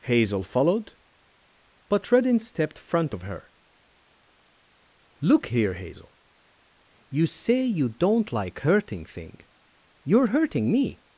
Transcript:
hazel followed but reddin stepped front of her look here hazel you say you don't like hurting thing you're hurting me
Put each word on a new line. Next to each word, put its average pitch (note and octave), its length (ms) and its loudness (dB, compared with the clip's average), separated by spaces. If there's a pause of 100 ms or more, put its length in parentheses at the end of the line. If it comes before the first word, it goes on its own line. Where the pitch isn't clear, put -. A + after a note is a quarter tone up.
hazel G#2+ 420 0
followed E3+ 500 -2 (960)
but G3+ 220 0
reddin B3 280 4
stepped - 380 -4
front E3 380 -2
of F2+ 100 -8
her F#2 280 -10 (1700)
look G#3 260 2
here A2 260 0
hazel F2+ 420 -14 (920)
you D#3 180 0
say B3+ 380 0
you E3 240 0
don't G#3 420 0
like G2 300 -4
hurting C#3 440 0
thing E2 360 -16 (640)
you're A3 220 4
hurting G3 440 0
me G#3+ 300 0 (160)